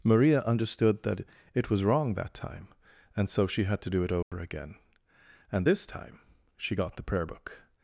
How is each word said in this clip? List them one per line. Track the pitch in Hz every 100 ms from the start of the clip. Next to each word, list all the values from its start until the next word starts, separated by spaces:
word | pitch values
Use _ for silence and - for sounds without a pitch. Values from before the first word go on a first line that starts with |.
Maria | 113 113 143 143
understood | 113 117 113 - 110 101
that | 107 98 - - _
it | 127 -
was | 101
wrong | 98 143 135
that | 95 -
time | - - - 92 _ _ - _
and | - 98
so | -
she | 95 -
had | 98 104
to | -
do | 92
it | 87
over | 90 87 90
again: | 85 78 73 98 _ _ _ _ _ - _
and | 101
this | 92 202 -
time | - - - _ _ _
she | _ -
got | 95 87 -
the |
prayer | - 98
book. | 82 - - - _ _